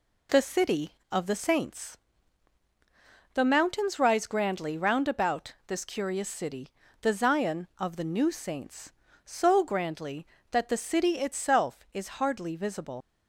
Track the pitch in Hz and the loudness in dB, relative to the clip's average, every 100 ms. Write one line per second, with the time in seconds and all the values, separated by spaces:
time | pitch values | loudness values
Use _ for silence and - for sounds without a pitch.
0 | _ _ _ 277 - - 370 156 156 _ | _ _ _ 2 4 0 2 0 -2 _
1 | _ 190 180 208 - 320 160 - - - | _ -2 0 -2 0 0 0 -10 -18 -18
2 | _ _ _ _ _ _ _ _ _ _ | _ _ _ _ _ _ _ _ _ _
3 | _ - _ - 254 285 349 381 403 330 | _ -20 _ 2 4 6 4 2 -2 4
4 | 247 220 - 214 202 185 156 160 190 247 | 4 4 0 0 0 -2 -4 0 2 2
5 | 285 269 185 147 - - - 185 - - | 0 0 0 0 -8 -20 -8 -8 -6 -6
6 | 196 190 202 - 160 135 139 _ _ _ | -4 -4 -6 -6 -8 -8 -14 _ _ _
7 | 226 202 240 302 202 160 180 _ 180 170 | -2 2 2 2 0 -2 -8 _ -6 -4
8 | 165 180 311 - - 147 - - - _ | -2 0 0 0 -8 -8 -10 -18 -20 _
9 | _ _ - - 339 392 320 196 170 156 | _ _ -18 2 4 4 2 -2 -2 -6
10 | 151 143 - _ _ 240 233 233 - 330 | -8 -10 -12 _ _ -2 0 -4 0 2
11 | 349 330 277 - - 262 143 - _ 196 | 2 0 -4 -4 2 2 2 -6 _ -10
12 | 190 - 269 233 170 165 202 190 147 127 | -8 -2 -2 -2 -6 -6 -6 -6 -10 -12
13 | - _ | -14 _